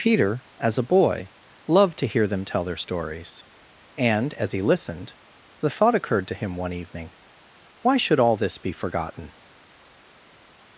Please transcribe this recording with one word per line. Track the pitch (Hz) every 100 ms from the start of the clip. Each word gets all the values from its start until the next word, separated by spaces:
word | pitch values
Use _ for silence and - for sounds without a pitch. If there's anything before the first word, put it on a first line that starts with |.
Peter, | 226 208 98 123 - -
as | 117 110
a | 123
boy, | 185 139 87 95 - - - -
loved | 175 196
to | - 120
hear | 120
them | 104 98
tell | 95 98
their | 90 85
stories, | - 90 78 80 87 - - - - - -
and, | - 120 107 135
as | - 101
he | 98
listened, | 104 170 - 85 - - _ - - -
the | 151
thought | - 220
occurred | 240 - 110 95
to |
him | 95 104 90
one | 90
evening, | 87 82 85 80 - - - - - - -
Why | 240 262
should | - 143
all | 117 107
this | 98 -
be | 95
forgotten? | 87 95 85 82 - 76 - - - - - - - - - - - - _ -